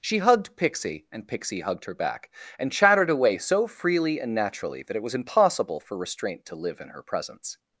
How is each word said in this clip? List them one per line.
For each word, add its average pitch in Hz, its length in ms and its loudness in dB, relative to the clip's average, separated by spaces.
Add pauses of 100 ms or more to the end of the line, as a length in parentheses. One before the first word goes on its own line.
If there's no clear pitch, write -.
She 220 140 -2
hugged 208 380 4
Pixie, 85 560 -2
and 110 160 -12
Pixie - 320 -6
hugged 90 260 -4
her 95 80 -8
back, - 380 -4 (260)
and 135 140 -4
chattered 196 400 6
away 127 260 4
so 202 300 0
freely 165 520 -2
and 120 140 -4
naturally 95 500 -4
that - 120 -8
it 107 80 -4
was 120 120 -6
impossible 123 640 2
for - 160 -10
restraint 90 520 -6
to - 80 -12
live 80 260 -6
in - 80 -14
her - 140 -16
presence. - 560 -8 (200)